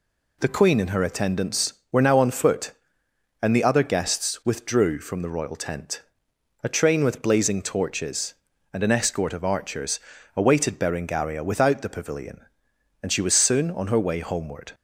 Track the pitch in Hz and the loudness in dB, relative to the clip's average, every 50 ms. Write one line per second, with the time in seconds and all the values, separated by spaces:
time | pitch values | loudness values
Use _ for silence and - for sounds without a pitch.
0 | _ _ _ _ _ _ _ _ - 135 - - 202 190 - 107 95 90 101 98 | _ _ _ _ _ _ _ _ -2 -2 4 4 4 6 6 4 2 0 0 0
1 | 90 87 - - 104 95 95 90 95 90 - - - - - _ _ _ - 127 | 0 0 0 -2 -2 0 0 0 -2 -2 -2 -4 -4 -4 -6 _ _ _ 2 4
2 | 131 139 135 135 131 123 - - - 139 - - - - - _ _ _ _ _ | 4 6 6 4 4 2 0 2 2 2 2 2 -6 -12 -14 _ _ _ _ _
3 | _ _ _ _ _ _ _ _ - 110 113 120 113 123 131 147 131 - 101 90 | _ _ _ _ _ _ _ _ 0 2 2 4 2 4 4 2 2 2 0 -2
4 | 87 - - - - - - - _ 120 113 - - - 117 123 104 85 78 71 | 0 -2 -4 -4 -4 -6 -6 -2 _ -2 -2 -2 -6 -2 2 2 4 2 2 -4
5 | - - 98 90 87 85 82 82 78 - 80 - - - 80 71 - - - - | -8 -8 -8 -6 -6 -6 -4 -6 -6 -6 -8 -10 -8 -8 -8 -10 -8 -10 -12 -12
6 | _ _ _ _ _ _ _ _ _ _ _ _ - 127 - - - 156 160 156 | _ _ _ _ _ _ _ _ _ _ _ _ -8 -4 0 2 4 4 4 4
7 | 147 127 - - - 110 110 110 101 - 101 95 - - - 98 90 80 - - | 2 0 0 0 2 2 4 4 4 2 -2 -2 -4 -4 -2 -2 -2 -2 -4 -6
8 | 82 71 62 - - - - _ _ _ _ _ _ _ - 101 101 104 117 120 | -8 -6 -6 -6 -8 -8 -10 _ _ _ _ _ _ _ -6 -2 2 2 2 2
9 | 117 - - - 95 85 90 85 90 92 98 92 - - - 80 69 69 - - | 2 -2 -2 -2 -2 -2 -4 -4 -2 -2 -2 -2 -4 -8 -10 -8 -6 -6 -6 -8
10 | - - - - - _ _ 101 101 123 151 147 147 120 95 - 98 87 85 87 | -8 -20 -20 -20 -20 _ _ 2 4 4 4 4 2 -2 -2 0 -2 -2 0 -2
11 | 87 82 82 78 78 78 78 76 78 92 107 - 131 139 143 - - 107 - 90 | -4 -4 -4 -4 -2 -4 -6 -6 -4 -4 2 2 4 2 2 0 -4 -10 -10 -10
12 | 82 - 73 71 64 - - - _ _ _ _ _ _ _ _ _ _ _ _ | -8 -8 -10 -10 -10 -12 -16 -18 _ _ _ _ _ _ _ _ _ _ _ _
13 | - 92 - - 92 92 - - - - 127 135 156 170 180 - 95 95 120 113 | -6 -4 -2 0 0 2 2 2 2 2 2 0 0 -2 -4 -6 -2 0 0 2
14 | 98 87 82 85 80 - 92 85 80 76 71 - - - - _ | 2 0 -2 -4 -4 -4 -6 -6 -6 -8 -12 -14 -16 -18 -20 _